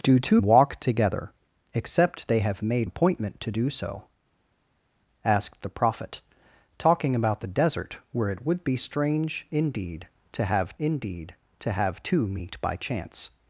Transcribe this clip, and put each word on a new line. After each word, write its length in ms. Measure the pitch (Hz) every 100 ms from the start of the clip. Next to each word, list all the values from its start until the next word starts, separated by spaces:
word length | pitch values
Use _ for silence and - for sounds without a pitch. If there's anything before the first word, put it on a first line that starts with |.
"Do 140 | - 131
two 240 | - 220
walk 400 | 101 117 139 -
together 500 | - 113 104 92 - _ _ _ _
except 540 | 117 - - 175 - -
they 140 | 113
have 200 | 104 98
made 300 | 107 123
appointment 560 | 101 - - - 104 -
to 100 | -
do 180 | 107 123
so?" 360 | - 90 101 - _ _ _ _ _ _ _ _ _ _ _
asked 380 | 113 104 - _
the 120 | 95
prophet, 480 | - 117 - - - _ _ _ _ _ _
talking 380 | 160 165 139 123
about 240 | 110 104
the 80 | 98
desert 500 | 95 160 - 80 - _
where 180 | 120 101
it 160 | 92 135
would 180 | 175
be 120 | - 127
strange 720 | - 147 147 151 156 - -
indeed 580 | 151 156 120 87 80 - _ _
to 120 | - 98
have 300 | 101 92 -
indeed 580 | 156 156 104 87 80 - _ _
to 120 | 117
have 300 | 104 98 90
two 260 | - 175 104
meet 320 | 98 90 -
by 160 | 85 85
chance. 540 | - 117 - - - _